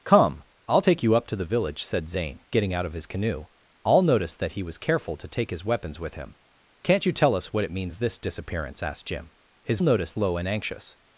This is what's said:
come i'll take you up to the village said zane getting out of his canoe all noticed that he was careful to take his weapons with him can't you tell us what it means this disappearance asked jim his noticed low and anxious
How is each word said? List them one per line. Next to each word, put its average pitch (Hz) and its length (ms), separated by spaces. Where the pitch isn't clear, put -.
come 98 400
i'll 139 140
take 180 240
you 113 100
up 117 140
to - 80
the 92 140
village 90 340
said 85 240
zane 82 440
getting 104 220
out 90 120
of 80 80
his 80 120
canoe 95 420
all 135 180
noticed 117 380
that 87 140
he 101 100
was 82 140
careful 117 400
to - 100
take 117 240
his 90 140
weapons 90 340
with 82 160
him 65 220
can't 190 220
you 185 60
tell 135 240
us 90 160
what 104 140
it 76 60
means 90 260
this 120 200
disappearance - 640
asked 73 240
jim 76 280
his 117 200
noticed 117 380
low 95 180
and 87 100
anxious - 520